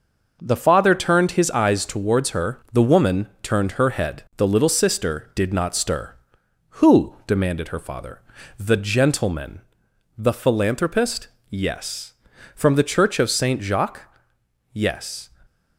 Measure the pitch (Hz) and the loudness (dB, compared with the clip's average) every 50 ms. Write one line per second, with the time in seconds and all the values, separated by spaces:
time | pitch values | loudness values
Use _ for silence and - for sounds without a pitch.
0 | _ _ _ _ _ _ _ _ - 120 117 - - 160 170 196 190 196 180 185 | _ _ _ _ _ _ _ _ -2 -2 -2 2 4 4 4 6 6 4 2 2
1 | - - 170 175 180 175 - 185 170 - - - 110 104 104 98 - - - 110 | 2 2 2 2 2 2 2 0 0 0 0 0 2 2 2 0 -2 -6 -8 -6
2 | 101 104 113 131 135 - - 90 85 101 131 - _ _ - 120 117 120 156 190 | 0 0 0 0 0 -2 -4 -4 -4 -4 -6 -10 _ _ 2 2 4 6 6 4
3 | 143 95 90 95 101 - _ _ - - 110 104 98 95 - - 131 131 - - | 4 4 2 0 -2 -6 _ _ -6 -2 -2 0 0 -2 0 0 -2 0 0 -2
4 | 85 76 78 - - _ _ - 104 98 101 110 143 160 - - 208 190 - - | -4 -4 -6 -12 -20 _ _ -2 0 2 4 4 2 2 2 2 0 0 0 -2
5 | - 85 78 78 - _ _ - 95 92 98 92 87 87 - - - - 82 69 | -4 -4 -6 -6 -10 _ _ -4 -2 -2 0 -2 -2 -4 -4 -6 -4 -4 -4 -6
6 | 57 - - _ _ _ _ _ _ _ _ _ _ _ - - 294 320 254 160 | -6 -14 -20 _ _ _ _ _ _ _ _ _ _ _ -2 4 6 6 6 6
7 | - - - - _ - 104 95 95 90 87 82 80 - - 80 - - 67 62 | 4 0 -12 -20 _ -2 0 0 0 -2 -2 -4 -6 -8 -10 -10 -10 -10 -12 -12
8 | - 64 - - _ - - - - - - - 98 104 113 104 101 101 104 123 | -12 -14 -16 -18 _ -20 -20 -20 -20 -20 -16 -10 0 0 0 0 2 -2 2 2
9 | 135 151 143 - 120 98 85 76 69 - - 95 _ _ _ _ _ _ _ _ | 2 2 2 0 -2 -2 -2 -4 -8 -10 -14 -20 _ _ _ _ _ _ _ _
10 | _ _ _ - 107 120 113 - - 131 117 107 101 104 127 - 175 165 - 220 | _ _ _ -2 -2 -2 -2 2 0 0 2 2 0 0 0 -2 -4 -2 0 -2
11 | 240 233 - - - _ _ _ _ _ - 95 95 85 - - - - - - | -2 -2 -6 -12 -14 _ _ _ _ _ -8 -4 -4 -4 -6 -8 -12 -12 -12 -12
12 | - - _ _ _ _ _ - - - _ - - 151 139 143 143 - - - | -14 -18 _ _ _ _ _ -20 -20 -20 _ 0 0 2 2 2 0 0 2 0
13 | 190 214 - - 127 - - - 127 127 131 - 101 98 101 101 160 - - - | 0 0 2 -2 -2 0 0 -2 -2 -2 -2 -4 -4 -4 -2 -2 -2 -4 -8 -18
14 | - _ _ _ _ _ _ _ _ _ _ _ _ _ _ 107 104 92 67 - | -20 _ _ _ _ _ _ _ _ _ _ _ _ _ _ -4 -2 -2 -4 -6
15 | - - - - - _ _ _ - _ _ _ _ _ _ | -12 -14 -14 -14 -16 _ _ _ -20 _ _ _ _ _ _